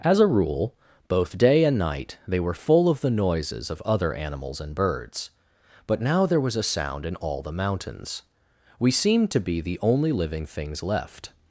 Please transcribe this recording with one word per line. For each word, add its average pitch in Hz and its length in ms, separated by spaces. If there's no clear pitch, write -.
As 185 160
a 220 60
rule, 92 480
both 90 300
day 135 260
and 143 140
night, 76 400
they 92 120
were 87 160
full 170 340
of 147 120
the 131 100
noises 85 580
of 80 120
other 87 320
animals 73 460
and 76 140
birds, 76 560
but 110 160
now 165 240
there 170 140
was 127 160
a 110 80
sound 73 420
in 85 120
all 71 260
the 78 80
mountains. 90 720
We 123 100
seemed 214 420
to - 80
be 87 220
the 87 200
only 135 300
living 80 360
things 78 340
left. - 500